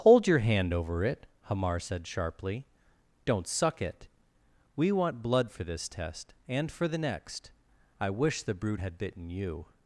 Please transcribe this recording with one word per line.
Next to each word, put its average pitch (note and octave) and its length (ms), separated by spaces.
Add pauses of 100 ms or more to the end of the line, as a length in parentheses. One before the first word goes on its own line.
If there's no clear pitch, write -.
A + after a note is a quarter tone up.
"Hold A3+ 260
your E3+ 120
hand G2+ 340
over E2+ 300
it!" B2+ 240 (160)
Hamar F#2 360
said F2 280
sharply. F#2+ 580 (600)
"Don't G2+ 220
suck - 340
it! - 260 (720)
We F#3 160
want E3+ 280
blood A#2+ 300
for F#2 140
this E2 240
test - 440 (140)
and C#3 240
for E3+ 160
the D#3+ 100
next." - 540 (480)
"I G2+ 100
wish B2+ 340
the A2 100
brute G#2+ 260
had F#2 220
bitten F2 320
you!" F2 360 (180)